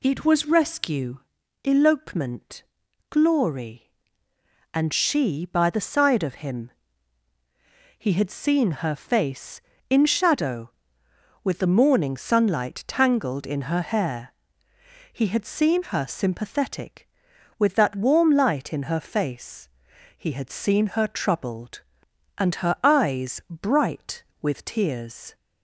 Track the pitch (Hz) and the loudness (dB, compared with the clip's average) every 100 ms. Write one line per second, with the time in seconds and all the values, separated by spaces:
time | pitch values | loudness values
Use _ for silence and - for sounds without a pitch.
0 | 262 269 311 311 294 330 294 - - 143 | 0 0 2 2 4 2 2 -4 -4 -4
1 | 123 131 _ _ _ _ 277 277 302 311 | -4 -8 _ _ _ _ 2 4 6 4
2 | - 175 127 123 _ - _ _ _ _ | -2 -4 -4 -6 _ -20 _ _ _ _
3 | _ 302 320 320 202 135 117 117 _ _ | _ 2 4 4 0 -2 -10 -14 _ _
4 | _ _ _ _ _ _ _ 165 160 - | _ _ _ _ _ _ _ -2 0 0
5 | - 294 254 143 180 175 170 208 - 285 | 0 0 0 -2 -2 0 2 0 -2 2
6 | 285 240 151 - 147 123 117 _ _ _ | 2 2 -2 -6 -6 -6 -8 _ _ _
7 | _ _ _ _ _ _ _ _ _ _ | _ _ _ _ _ _ _ _ _ _
8 | 208 175 202 - - 285 220 143 160 147 | -2 0 -2 -2 0 2 2 0 -4 -6
9 | - 233 143 131 - - _ _ _ 269 | -2 0 0 -6 -16 -20 _ _ _ 2
10 | 294 - 359 302 143 120 117 _ _ _ | 2 2 2 2 -2 -4 -10 _ _ _
11 | _ _ _ _ 190 180 180 185 285 262 | _ _ _ _ -4 0 2 4 4 4
12 | 139 131 - 233 226 147 123 - - - | 0 -6 0 2 2 0 -4 -10 -10 0
13 | 262 240 139 135 - 143 131 175 170 220 | 2 2 -2 -6 -4 -6 -2 -4 -2 -2
14 | 175 120 120 _ _ _ _ _ _ - | -2 -4 -10 _ _ _ _ _ _ -20
15 | - - 208 214 - - 311 359 - 165 | -20 -4 -2 -2 -4 0 2 2 0 -4
16 | 135 - 185 180 214 - 262 - 120 - | -4 -2 -2 -2 -4 -2 -4 -6 -12 -14
17 | _ _ _ _ _ _ 202 - 185 202 | _ _ _ _ _ _ 0 4 2 2
18 | 226 311 330 285 254 143 - 143 135 165 | 2 4 4 4 2 0 -4 -6 -2 -4
19 | - 214 151 120 - - - _ _ - | -2 -4 -4 -6 -16 -20 -20 _ _ -20
20 | - _ 165 127 135 - - 202 214 - | -20 _ -6 -6 -8 -4 0 2 2 0
21 | 214 - - 170 123 113 120 - _ _ | -2 -2 -2 -2 -4 -10 -14 -20 _ _
22 | _ _ _ - 180 - 175 - 277 302 | _ _ _ -2 -2 0 -2 2 2 4
23 | 170 131 127 - _ 165 196 285 214 - | 2 -2 -6 -10 _ -8 0 2 2 -4
24 | - - _ _ 147 143 - - 185 123 | -12 -16 _ _ -4 -4 -4 -2 -2 -2
25 | 117 - - _ _ _ | -8 -14 -20 _ _ _